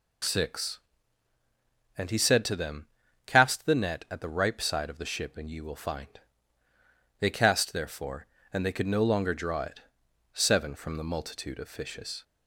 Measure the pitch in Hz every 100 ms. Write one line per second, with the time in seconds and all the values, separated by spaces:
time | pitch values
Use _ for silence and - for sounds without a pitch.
0 | _ _ - 98 80 - - - _ _
1 | _ _ _ _ _ _ _ _ _ -
2 | 92 110 - 123 110 92 78 73 - _
3 | _ _ - 131 131 - - 147 92 80
4 | - 107 85 82 101 - - 80 76 73
5 | 85 - 73 - 78 78 78 73 - 71
6 | - - _ _ _ _ _ _ _ _
7 | _ _ 101 - 110 98 - 87 76 -
8 | 69 67 - _ _ 95 92 - 98 104
9 | 113 104 92 82 87 80 65 - - _
10 | _ _ _ - - 98 76 69 - 78
11 | 80 85 - - - 64 - - - -
12 | - - - _